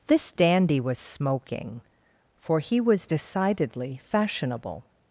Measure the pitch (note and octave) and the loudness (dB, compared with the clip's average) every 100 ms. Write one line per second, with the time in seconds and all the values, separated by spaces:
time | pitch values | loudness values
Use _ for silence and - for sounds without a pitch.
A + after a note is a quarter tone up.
0 | - D#4 - - E3+ F3+ F3+ C#3 B2 B2 | 2 2 2 2 4 6 4 2 0 -4
1 | - - C#3 C3+ - - G#2+ A2+ _ _ | -8 -4 -2 -2 -4 -10 -10 -14 _ _
2 | _ _ _ _ - D#3+ - A#3+ A#3 G3+ | _ _ _ _ -2 -2 0 0 4 2
3 | - D#3+ - F#3+ F#3+ G#3 C3+ B2 B2+ C3 | 2 -4 -2 -2 0 0 -2 -4 -8 -10
4 | _ G#3+ G#3+ - C3+ A#2 G2+ D#2 _ _ | _ 0 0 -2 -4 -4 -8 -12 _ _
5 | _ | _